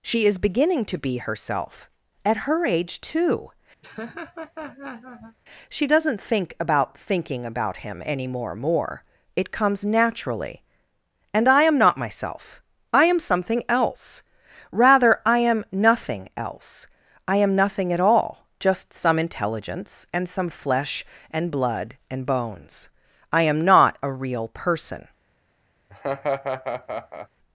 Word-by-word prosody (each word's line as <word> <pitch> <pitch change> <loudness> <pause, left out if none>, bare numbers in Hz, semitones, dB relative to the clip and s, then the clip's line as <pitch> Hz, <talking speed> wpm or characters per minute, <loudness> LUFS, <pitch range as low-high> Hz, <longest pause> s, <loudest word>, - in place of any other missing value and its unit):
She 230 -2 0
is 205 -2 +4
beginning 245 - +1
to 185 - -3
be 130 -5 -4
herself, 110 -2 -6 0.4
at 220 +1 +1
her 320 +4 +1
age 175 0 -1
too! 335 +2 -1 2.2
She 295 - -1
doesn't 310 -7 +2
think 200 -8 -2
about 150 -5 +1
thinking 165 -10 -4
about 115 -4 -4
him 100 -5 -11
any 135 -4 -4
more 125 -4 -6
more: 155 +9 -3 0.3
it - - -2
comes 205 -2 0
naturally. 230 +2 -1 0.7
And 220 +4 +3
I 270 +3 +8
am 315 -2 +5
not - - +6
myself: - - -6 0.3
I - - +7
am 350 0 +3
something 210 - +2
else: 245 +1 0 0.5
rather, 250 -2 +7
I 235 +2 +5
am 235 -2 +2
nothing 195 - +1
else: - - -6 0.4
I 190 +1 +1
am 200 -1 +3
nothing 195 -2 +1
at 175 - -1
all, 220 +2 +2
just 190 -1 +1
some 165 -2 +3
intelligence, 110 - -3
and 175 0 -2
some 180 -1 +1
flesh 135 -2 -1 0.3
and 160 +1 -3
blood 125 -2 -3
and 130 0 -7
bones. 120 -8 -4 0.4
I 165 0 +4
am 155 0 +2
not 190 0 +7
a 140 - -2
real 125 -4 -6
person. 170 +4 -3
180 Hz, 125 wpm, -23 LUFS, 135-230 Hz, 2.2 s, I